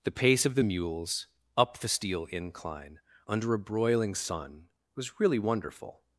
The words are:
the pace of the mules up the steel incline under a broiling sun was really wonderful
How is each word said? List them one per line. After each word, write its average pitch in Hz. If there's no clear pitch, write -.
the -
pace 127
of 131
the 131
mules 87
up -
the 113
steel 90
incline 80
under 110
a 107
broiling 110
sun 78
was 127
really 170
wonderful -